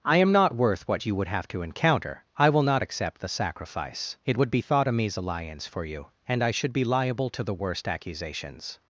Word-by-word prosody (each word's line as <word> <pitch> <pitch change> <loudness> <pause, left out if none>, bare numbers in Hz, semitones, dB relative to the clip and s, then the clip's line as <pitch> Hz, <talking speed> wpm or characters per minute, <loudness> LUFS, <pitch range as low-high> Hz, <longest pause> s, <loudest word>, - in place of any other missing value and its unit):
I 150 +3 +5
am 190 +2 +7
not 195 -7 +6
worth 115 -5 +1
what - - -1
you 105 -3 -1
would 100 0 -2
have 100 -4 -3
to 90 - -5
encounter. 80 -3 +1
I 145 +1 +8
will 150 -1 +5
not 135 -1 +3
accept - - -4
the - - -5
sacrifice. - - -5
It 130 - +1
would 135 +1 +3
be 125 0 +2
thought 140 +1 +2
a - - +2
mésalliance 90 - -3
for - - -7
you 75 -2 -10 0.2
and 125 -1 +1
I 115 - +3
should 110 - -1
be 130 0 +1
liable 130 0 0
to - - -5
the 105 - -4
worst 95 -2 -5
accusations." - - -7
120 Hz, 220 wpm, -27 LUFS, 95-135 Hz, 0.2 s, I